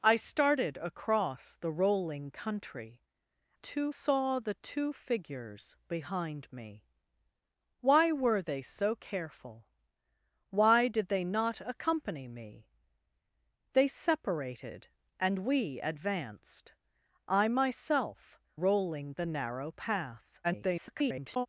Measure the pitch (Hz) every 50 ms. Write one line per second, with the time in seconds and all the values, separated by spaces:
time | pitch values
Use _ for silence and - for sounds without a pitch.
0 | - 214 226 226 - - - - 285 285 294 269 214 151 - 165 160 175 _ -
1 | - - 220 220 190 143 131 - - - - _ - 165 156 160 185 202 208 196
2 | 180 160 147 143 143 143 - - - 220 208 202 - - - 135 113 113 117 _
3 | _ _ _ _ _ _ _ _ _ _ _ _ - - - 294 294 294 285 -
4 | - - 277 269 269 262 262 254 220 214 202 _ - - - 285 294 294 294 -
5 | - - 247 214 165 - 143 127 120 110 104 98 - - - _ _ _ 170 165
6 | 139 156 196 180 170 160 151 147 135 _ - 127 113 110 101 104 _ _ _ _
7 | _ _ _ _ _ _ _ _ _ _ _ _ _ _ _ _ - 262 277 311
8 | 330 330 320 277 262 240 220 202 170 - 143 135 131 - - - 196 214 226 _
9 | - - 208 185 165 151 - - - 127 110 113 - _ _ _ _ _ _ _
10 | _ _ _ _ _ _ _ _ _ _ 190 196 214 220 226 233 240 254 214 220
11 | 196 - 202 190 180 175 190 220 226 226 226 - 175 214 247 _ - 330 330 320
12 | _ - 170 143 131 120 120 120 117 107 110 110 - _ _ _ _ _ _ _
13 | _ _ _ _ _ _ _ _ _ _ _ _ _ _ _ 262 277 269 - -
14 | - - 320 - - - 175 151 135 127 123 - - 117 80 92 - _ _ _
15 | _ _ _ _ 185 185 196 190 185 240 285 277 226 151 131 - - 156 165 147
16 | 151 202 202 180 139 110 104 - - - - - _ - _ _ _ _ _ _
17 | _ _ _ _ _ - 190 196 208 220 240 262 269 262 247 - - - 302 277
18 | 208 123 104 _ - - - _ _ _ _ - 170 190 202 202 190 175 156 147
19 | 143 143 135 - 175 170 156 147 127 117 120 127 139 160 - - - - 214 190
20 | 156 127 117 110 - _ _ - - 175 170 104 - 190 175 170 - - _ -
21 | 294 269 135 135 139 - - 254 247